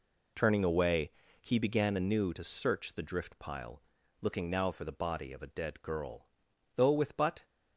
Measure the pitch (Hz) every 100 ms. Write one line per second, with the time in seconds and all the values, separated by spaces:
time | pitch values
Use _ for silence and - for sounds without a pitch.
0 | _ _ _ - 110 104 92 85 87 85
1 | 71 _ _ _ - 117 107 107 104 98
2 | 95 107 95 82 85 - 127 104 - -
3 | 80 87 - - - 69 58 - _ _
4 | _ _ 104 - 87 92 95 - 78 73
5 | 85 80 69 67 71 - 78 - - 78
6 | 69 57 _ _ _ _ _ - 131 151
7 | 143 - 151 - _ _ _